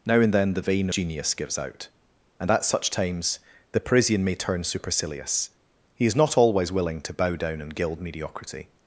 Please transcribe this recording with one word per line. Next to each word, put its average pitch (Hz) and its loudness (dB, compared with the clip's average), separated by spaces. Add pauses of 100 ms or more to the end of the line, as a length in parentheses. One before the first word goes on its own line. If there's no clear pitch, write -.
Now 117 4
and 110 4
then 98 4
the 90 0
vein 95 0
genius 82 -2
gives - -6
out, 67 -10 (500)
and 92 -2
at 107 4
such - 0
times 90 -2 (320)
the 107 0
Parisian 113 4
may 92 0
turn 87 -2
supercilious; - -4 (440)
he 120 2
is 104 2
not 151 4
always 98 4
willing 85 -2
to - -10
bow 90 0
down 80 -4
and 76 -10
gild 82 -2
mediocrity. 78 -10 (160)